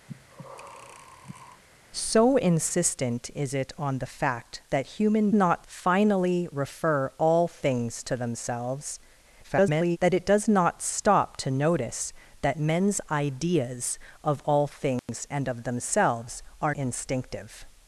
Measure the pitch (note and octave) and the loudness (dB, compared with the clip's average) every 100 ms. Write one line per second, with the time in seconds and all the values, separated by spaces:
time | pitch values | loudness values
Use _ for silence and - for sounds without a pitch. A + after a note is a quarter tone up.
0 | - - - - - - - - - - | -16 -18 -18 -20 -18 -18 -18 -20 -20 -20
1 | - - - - - - - - - - | -20 -20 -20 -20 -20 -20 -20 -20 -14 -8
2 | - A3 A#3+ C4+ F3+ D#3+ - F3+ E3+ - | 2 4 6 6 4 2 2 0 0 0
3 | B2+ A#2+ - - C#3 C3+ C3 - C#3+ C3 | -2 -2 -6 -6 -4 -2 -4 -4 -4 -4
4 | B2+ - D3 A#2 - - _ C#3+ - - | -6 -2 -2 -2 -10 -20 _ -4 -4 0
5 | G#3+ G#3+ G#3+ G#3 F3+ D#3 - - F3+ F#3 | 2 4 4 4 4 2 -4 -2 2 4
6 | G#3+ F#3+ F3+ F3 F3 C#3 C#3 - E3 C#3+ | 4 4 2 0 -2 -4 -6 -2 0 2
7 | C3+ - D#3+ E3 E3+ - D3 B2 A#2 - | 0 0 2 4 2 0 0 0 -2 -8
8 | - B2+ A#2+ A#2 - A#2+ B2 C#3 - - | -6 -4 -2 -4 -6 -6 -6 -6 -8 -14
9 | - - _ - - F3 G3 D#3 F3 E3+ | -18 -20 _ -20 -2 2 4 2 0 2
10 | F3+ F3+ F#3 G#3 G#3 G3+ F3 - - - | 2 2 4 2 4 4 2 0 -6 0
11 | G#3+ F#3 - - C#3 C3 D3+ E3+ A#2 - | 4 4 2 -4 -4 0 2 0 -2 -6
12 | - - - - C#3+ C#3+ D3+ E3 G3+ G3 | -10 -10 -20 -4 -4 0 0 2 2 0
13 | - D3+ D3 C3 E3+ E3+ B2 B2 - - | -2 -2 -2 -2 0 0 0 -6 -8 -8
14 | - - D#3 C#3 - D3 C#3+ - C#3+ B2 | -12 -6 -2 -2 2 2 2 -2 -2 -2
15 | - A2+ - C#3+ C3 A#2+ A#2 A#2+ - G#3+ | -4 -10 -6 -4 -4 -4 -4 -4 -2 2
16 | F3 A#2 A#2+ - - - D3+ D3 C3 - | 2 0 -6 -14 -16 -4 -4 -2 -4 -6
17 | - C3 - G#2+ G2+ - - - | -4 -6 -4 -12 -12 -18 -20 -20